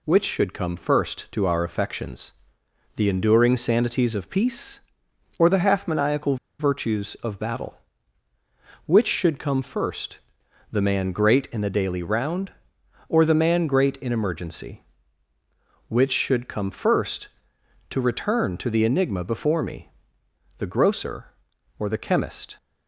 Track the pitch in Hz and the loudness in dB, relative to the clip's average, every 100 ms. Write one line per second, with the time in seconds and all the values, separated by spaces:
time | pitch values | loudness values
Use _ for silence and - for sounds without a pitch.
0 | - 185 - - 98 - 90 87 - 131 | 2 2 2 -2 -2 0 -4 -4 0 0
1 | 87 - - - 95 85 85 - 98 - | 0 -8 -8 -2 0 0 -2 -2 -4 -4
2 | 69 - - _ _ _ _ _ _ - | -8 -10 -14 _ _ _ _ _ _ 0
3 | 101 92 107 113 120 127 - 117 120 - | 0 2 4 6 6 2 0 0 0 0
4 | 123 107 - 190 240 - - - _ _ | 0 -2 -4 -2 -2 -4 -10 -14 _ _
5 | _ _ _ - 170 185 196 196 - 156 | _ _ _ 2 2 4 2 0 0 -2
6 | 143 147 147 131 _ _ 147 139 117 107 | 0 0 -2 -2 _ _ -2 0 -2 -2
7 | 101 - 117 101 110 113 - - _ _ | -4 -6 -6 -4 -6 -6 -8 -12 _ _
8 | _ _ _ _ _ _ _ - - 185 | _ _ _ _ _ _ _ -18 4 4
9 | - - 170 143 143 135 - 214 107 - | 4 0 0 0 -2 -2 -2 -4 -4 -6
10 | - - _ _ _ _ _ 107 98 98 | -14 -16 _ _ _ _ _ 0 2 0
11 | 95 92 107 131 - 107 104 101 95 90 | -2 2 4 4 0 -4 -2 0 -2 -2
12 | 87 110 139 180 190 _ _ _ _ _ | -2 -2 -2 -4 -8 _ _ _ _ _
13 | _ 160 160 156 160 175 160 135 139 135 | _ 2 4 4 4 2 2 4 2 0
14 | 127 120 101 82 87 - 58 104 _ _ | -2 0 0 -2 -6 -8 -12 -12 _ _
15 | _ _ _ _ _ _ _ _ _ 113 | _ _ _ _ _ _ _ _ _ 2
16 | 135 - - 123 123 - 98 - 214 196 | 2 0 0 -2 -2 -4 -4 -2 0 2
17 | 104 - - _ _ _ _ _ _ 135 | -2 -8 -12 _ _ _ _ _ _ 0
18 | 123 117 - 233 123 90 120 110 110 147 | 0 0 -2 0 0 -2 -2 2 2 2
19 | 165 92 87 113 147 160 104 55 - _ | 0 -2 -4 -2 0 0 -2 -8 -16 _
20 | _ _ _ _ _ _ 98 113 170 202 | _ _ _ _ _ _ -4 2 2 0
21 | 69 55 - _ _ _ _ _ 104 107 | -8 -10 -14 _ _ _ _ _ -4 -4
22 | - 175 80 - - - _ _ | 0 -2 -2 -8 -12 -16 _ _